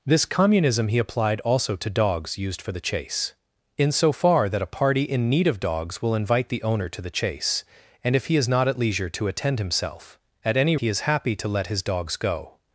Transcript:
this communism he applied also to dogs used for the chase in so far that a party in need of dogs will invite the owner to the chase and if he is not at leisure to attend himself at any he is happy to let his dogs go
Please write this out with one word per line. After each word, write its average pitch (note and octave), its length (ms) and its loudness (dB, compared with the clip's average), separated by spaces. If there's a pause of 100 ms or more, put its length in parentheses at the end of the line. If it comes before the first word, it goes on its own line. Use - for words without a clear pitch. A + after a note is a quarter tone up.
this D3+ 200 4
communism E3 600 4
he A2 100 2
applied A2 440 0
also A#2+ 340 0
to G2 140 -6
dogs F#2 480 0
used F#2+ 240 -6
for - 100 -8
the F2+ 100 -8
chase - 520 -6 (440)
in D3 140 4
so D#3 200 4
far D3 380 4
that F#2+ 120 -2
a F#2+ 40 -2
party C#3 380 0
in B2 260 0
need E3 180 2
of A#2 120 0
dogs E2 420 -4
will A2+ 140 0
invite A2+ 340 0
the - 140 -4
owner A2 260 0
to - 120 -10
the F2+ 100 -8
chase - 520 -4 (400)
and B2 120 2
if C3 100 0
he E3 100 2
is B2+ 140 2
not B2+ 180 2
at C3 120 -2
leisure G2 300 0
to G#2 180 -4
attend B2+ 320 -2
himself - 580 -6 (260)
at A2+ 140 0
any D#3 180 2
he B2 120 0
is G#2 140 0
happy C#3+ 360 0
to - 100 -6
let G2+ 200 -2
his G2+ 140 -4
dogs F2+ 360 -4
go E2 380 -4 (200)